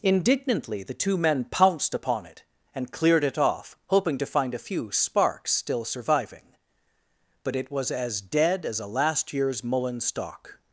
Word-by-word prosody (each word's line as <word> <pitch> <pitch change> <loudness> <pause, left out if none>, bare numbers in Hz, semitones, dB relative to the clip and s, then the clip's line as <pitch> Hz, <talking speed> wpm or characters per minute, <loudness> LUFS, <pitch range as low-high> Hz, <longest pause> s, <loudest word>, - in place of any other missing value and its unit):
Indignantly 200 - +2
the 95 - -9
two 195 -1 +1
men 155 -7 +2
pounced 185 -5 +3
upon - - -2
it - - -20 0.3
and 125 -1 -7
cleared 165 -2 +4
it 135 0 -1
off, 150 - 0
hoping 185 -7 +2
to 140 - -2
find 130 -4 -1
a 120 - -8
few - - -5
sparks - - +2
still 115 -2 0
surviving. 125 0 -2 0.9
But 130 0 -3
it 130 - -4
was 135 -2 -2
as 120 -5 -2
dead 155 - +1
as 110 - -2
a 100 - -7
last 140 +9 0
year's 135 -4 -1
mullein 125 -1 -2
stalk. - - -5
140 Hz, 170 wpm, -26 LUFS, 125-165 Hz, 0.9 s, cleared